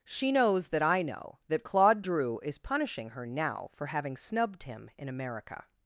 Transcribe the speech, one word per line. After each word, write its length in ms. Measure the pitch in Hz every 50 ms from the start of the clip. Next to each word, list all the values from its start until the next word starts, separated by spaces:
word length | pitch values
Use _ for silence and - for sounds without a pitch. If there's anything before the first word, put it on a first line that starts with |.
| _
She 280 | - - - 269 269
knows 380 | 269 269 247 214 190 185 180 -
that 120 | - 151
I 220 | 151 156 180 185 175
know 340 | 143 104 - - - - _ _
that 160 | - 156 156 -
Claude 380 | - - 190 190 208 226 214
Drew 380 | 190 185 175 156 135 120 113 -
is 180 | - 147 135
punishing 520 | - - - 269 294 202 - - - 113 110
her 160 | 113 131 123
now 440 | 117 123 147 160 143 107 98 92 -
for 160 | _ - 143
having 300 | 139 160 151 143 143 131
snubbed 460 | - - - 214 226 233 214 196 - -
him 260 | 139 113 110 110 107 _
in 100 | - 143
America." 580 | 135 131 131 131 127 117 107 - - - - - _ _ _ _